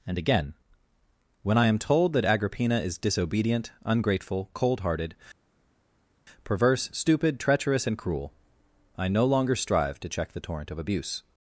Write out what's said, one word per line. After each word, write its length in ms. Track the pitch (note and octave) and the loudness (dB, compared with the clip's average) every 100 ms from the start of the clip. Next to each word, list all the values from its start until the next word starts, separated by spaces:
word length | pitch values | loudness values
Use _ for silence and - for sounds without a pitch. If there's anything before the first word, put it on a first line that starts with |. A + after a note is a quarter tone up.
And 120 | - F2+ | -4 -2
again: 360 | E2 A2+ C#2+ - _ _ _ _ _ _ _ _ | 2 2 0 -10 _ _ _ _ _ _ _ _
"When 140 | G2 A2 | 0 4
I 100 | A#2 | 4
am 120 | G#2+ | 2
told 340 | - D3 F3+ | 2 2 4
that 120 | D3 | 2
Agrippina 540 | G2 G#2+ G2+ - A#2+ A#2 | 2 0 0 -2 -2 0
is 180 | E2+ E2 | -2 -2
disobedient, 720 | G#2+ F#2+ E2+ G#2 A2+ A#2 A2+ - | -2 -2 -2 0 0 -2 -4 -10
ungrateful, 640 | - A2+ G#2 F#2 - F#2+ F#2+ | -2 0 2 -2 -2 -6 -6
cold 280 | - B2+ B2 | -2 -2 0
hearted, 340 | F#2 D#2+ E2 - - - _ _ _ _ _ _ _ _ - - | -2 -4 -6 -10 -20 -20 _ _ _ _ _ _ _ _ -20 -20
perverse, 460 | - G2 A#2+ C3 - | -6 2 4 2 -2
stupid, 480 | - - D#3 D#3+ C3+ | -2 2 2 2 0
treacherous, 460 | - C#3 - C3+ - | 0 2 2 0 0
and 120 | A2 | -2
cruel, 340 | F#2+ D2 C#2+ _ _ _ _ _ _ - | -2 -4 -6 _ _ _ _ _ _ -4
I 100 | F#2 | 0
no 180 | G2+ B2+ | 2 4
longer 300 | C3+ C3 B2 | 2 2 -2
strive 440 | - F#2 C#2+ C#2+ | 2 2 2 -4
to 80 | E2+ | -6
check 240 | - D#2+ | -4 -6
the 80 | E2 | -6
torrent 300 | - D#2+ D#2 | -8 -8 -6
of 80 | D#2 | -8
abuse. 440 | D#2+ F#2+ - - _ _ | -2 -4 -4 -10 _ _